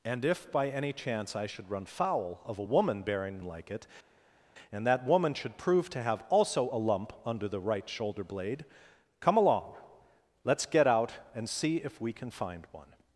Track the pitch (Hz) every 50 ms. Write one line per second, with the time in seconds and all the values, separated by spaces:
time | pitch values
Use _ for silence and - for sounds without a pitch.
0 | _ 113 123 123 120 156 180 - - - - 147 139 139 135 135 143 143 139 -
1 | - 135 117 107 104 - - 107 104 104 - - 101 92 101 98 98 - - -
2 | 180 190 180 131 98 87 87 - - - 107 95 104 101 127 180 214 175 107 101
3 | 92 104 101 98 98 95 98 95 90 90 82 85 - - 101 113 - - - -
4 | _ _ _ _ _ _ _ _ _ _ _ - - _ - 104 110 123 127 123
5 | 131 127 165 185 170 156 139 - - 120 107 - - - 180 180 170 - - 135
6 | 117 117 110 104 - - 175 208 208 - - 160 123 127 - 113 110 113 104 95
7 | 104 - - - - 117 117 104 101 101 101 98 90 107 107 98 - - - -
8 | 113 104 98 104 95 82 98 98 92 101 131 147 160 - - - - - - _
9 | _ _ _ _ - - 196 226 202 170 120 95 - - - - - - - -
10 | - _ _ _ _ _ _ _ _ 123 139 - - - - 156 143 131 117 113
11 | 117 117 - - - - - 117 113 110 - - - 156 160 165 - 135 - -
12 | 113 113 113 - 131 120 - - 107 90 87 85 82 - - 80 71 - - _
13 | _ _ _